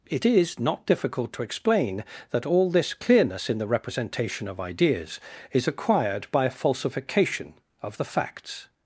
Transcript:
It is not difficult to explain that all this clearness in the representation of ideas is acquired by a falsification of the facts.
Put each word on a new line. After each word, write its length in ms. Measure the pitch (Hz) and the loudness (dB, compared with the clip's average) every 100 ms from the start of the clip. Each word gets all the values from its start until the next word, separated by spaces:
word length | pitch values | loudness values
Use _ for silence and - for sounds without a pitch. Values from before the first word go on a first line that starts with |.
| _ | _
It 180 | 139 | 0
is 340 | 233 226 170 - | 4 4 4 0
not 260 | 123 185 | -2 -2
difficult 460 | - 175 135 - 113 | 0 0 0 -4 -6
to 100 | - | -6
explain 600 | 117 - 220 220 117 95 - - - | -8 -2 2 2 2 -2 -8 -16 -4
that 140 | 123 | -4
all 240 | 143 175 185 | 2 2 4
this 240 | 175 - | 2 0
clearness 560 | - - 247 131 95 - | -6 4 6 6 0 -4
in 100 | 110 | -2
the 80 | 104 | 0
representation 800 | 117 - - 113 - 113 - 101 | 0 0 -6 -4 -4 -4 -4 -6
of 120 | 95 | -6
ideas 600 | 90 87 170 101 80 - - - - | -8 2 2 2 -4 -14 -16 -20 -2
is 160 | 127 139 | 0 0
acquired 600 | - - 196 107 101 - | -2 2 2 2 -2 0
by 140 | 139 | 0
a 40 | 131 | 0
falsification 1040 | - 147 127 131 131 - - - - 73 - _ _ | 0 -2 0 -2 -4 -2 0 0 -2 -10 -16 _ _
of 160 | 104 - | -12 -8
the 80 | |
facts. 600 | 139 - - - - - - _ | -4 -2 -4 -10 -16 -16 -18 _